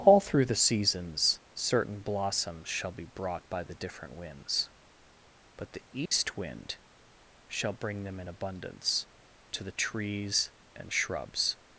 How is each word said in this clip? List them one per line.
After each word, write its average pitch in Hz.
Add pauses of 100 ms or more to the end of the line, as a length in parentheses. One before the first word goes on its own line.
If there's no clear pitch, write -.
All 202
through 139
the 120
seasons 92 (120)
certain -
blossoms 98
shall -
be 87
brought 90
by 92
the 85
different 76
winds, 78 (880)
but -
the 87 (120)
east -
wind 60 (720)
shall -
bring 104
them 95
in 92
abundance - (480)
to -
the 95
trees 101 (220)
and -
shrubs. - (200)